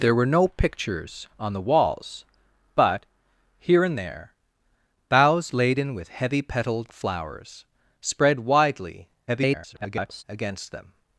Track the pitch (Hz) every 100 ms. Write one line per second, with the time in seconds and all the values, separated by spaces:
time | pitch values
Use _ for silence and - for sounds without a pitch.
0 | 113 117 127 160 185 - 180 - - 87
1 | 78 - - _ 107 98 95 156 104 -
2 | - - _ _ _ _ _ - 110 98
3 | _ _ _ _ _ _ - 175 180 139
4 | 90 78 - _ _ _ _ _ _ _
5 | _ 127 143 170 165 123 123 131 139 110
6 | 82 - 127 143 139 123 120 113 113 -
7 | 101 90 78 - - - _ _ _ _
8 | - - 143 139 113 143 151 - 87 95
9 | 98 _ - 120 131 139 - - 104 -
10 | 98 - - 104 104 98 - - 95 _
11 | _